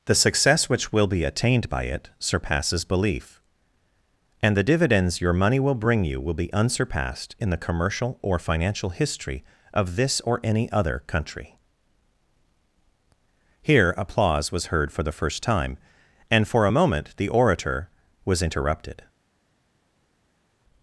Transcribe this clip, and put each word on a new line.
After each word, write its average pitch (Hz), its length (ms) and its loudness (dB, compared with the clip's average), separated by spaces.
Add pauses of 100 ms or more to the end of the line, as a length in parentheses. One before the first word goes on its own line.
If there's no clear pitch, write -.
The 110 100 2
success - 520 2
which - 240 -2
will 107 140 4
be 92 180 -2
attained 113 460 0
by 64 140 -4
it 64 260 -8 (100)
surpasses 82 680 -2
belief 92 520 -2 (1040)
and 104 140 4
the 101 60 4
dividends 113 580 2
your 87 120 2
money 101 260 2
will 139 160 0
bring 110 280 2
you 67 160 -2
will 76 140 -4
be 85 180 -4
unsurpassed 101 880 -2
in 107 120 -2
the 82 120 -4
commercial 87 600 -4
or 92 160 0
financial 90 500 -2
history - 560 -6 (260)
of 90 260 -2
this 135 240 0
or 117 220 -2
any 110 280 0
other 85 340 0
country." - 540 -8 (2000)
Here 110 360 4
applause 85 540 0
was 87 140 -4
heard 73 260 -2
for - 120 -4
the 76 80 -2
first - 320 -6
time 80 340 -2 (540)
and 110 160 4
for 110 180 2
a 98 60 4
moment 117 480 0
the 101 100 -2
orator 90 640 0 (360)
was 92 160 0
interrupted. 76 640 -4 (1800)